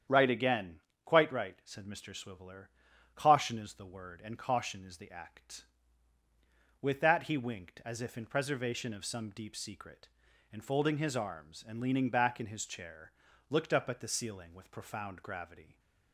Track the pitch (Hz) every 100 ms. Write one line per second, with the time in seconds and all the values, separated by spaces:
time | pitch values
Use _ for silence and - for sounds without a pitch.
0 | - 135 131 117 127 117 92 82 _ _
1 | - 160 156 127 95 92 - - 101 104
2 | - 95 - 92 92 95 98 _ _ -
3 | _ - 151 147 - 113 104 - 95 95
4 | 90 85 107 113 - 123 - 98 92 85
5 | 101 87 82 - _ - - _ _ _
6 | _ _ _ _ _ _ _ _ 135 139
7 | 160 170 - 147 120 107 90 - 117 113
8 | 117 - 110 139 139 135 123 120 123 104
9 | - 117 110 98 107 - - 92 80 71
10 | - _ _ _ _ 107 - 139 147 147
11 | 156 123 101 80 76 80 113 113 127 131
12 | 127 123 123 120 110 107 - - 85 80
13 | 80 _ _ - _ 151 - 143 - 123
14 | 110 - 117 98 85 87 - - - 110
15 | 101 90 - 92 85 87 78 _ _ _
16 | _